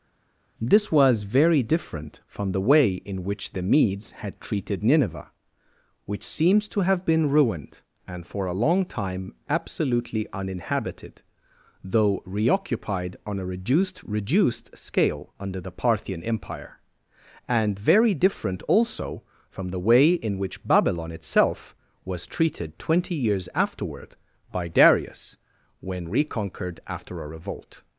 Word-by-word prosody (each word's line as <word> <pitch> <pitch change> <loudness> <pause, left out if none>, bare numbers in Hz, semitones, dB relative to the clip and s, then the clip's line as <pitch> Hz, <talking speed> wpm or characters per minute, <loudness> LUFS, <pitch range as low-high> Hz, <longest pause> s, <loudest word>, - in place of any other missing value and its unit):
This 210 - +4
was 130 -8 +5
very 140 +7 +4
different 85 - -4
from 100 -2 -4
the 95 0 -1
way 130 -5 +5
in 95 -1 -7
which 100 +1 -4
the 95 - -4
Medes 100 0 +2
had - - -8
treated 100 -1 -4
Nineveh, 110 - +2 0.7
which 100 0 -5
seems 205 +6 +3
to 200 - -1
have 190 -1 +1
been 160 -3 +2
ruined 120 - +1 0.3
and 90 -2 -8
for 95 +2 -4
a 90 - -2
long 170 - +2
time 95 - -5 0.2
absolutely 120 -5 -1
uninhabited, 95 -2 -5 0.6
though 100 0 +1
reoccupied 105 - -1
on 105 -1 -4
a 95 - -4
reduced 130 - 0
reduced 115 - 0
scale 75 -1 0
under 95 -1 -5
the 95 0 -8
Parthian 100 -4 -1
empire; 115 -2 -6 0.7
and 110 -5 +1
very 210 - +5
different 140 - 0
also 230 +1 0 0.3
from 95 -1 -7
the 90 0 -4
way 120 - +6
in 110 - -1
which 95 -1 -5
Babylon 85 -1 +2
itself 80 - +1 0.3
was 90 -2 -2
treated 85 - -2
twenty 175 +2 0
years 105 - 0
afterward - - -3 0.4
by 85 -2 -3
Darius, - - +4 0.5
when 90 -2 -6
reconquered 100 - -3
after - - -7
a - - -7
revolt. 80 +1 -10
105 Hz, 130 wpm, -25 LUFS, 95-145 Hz, 0.7 s, way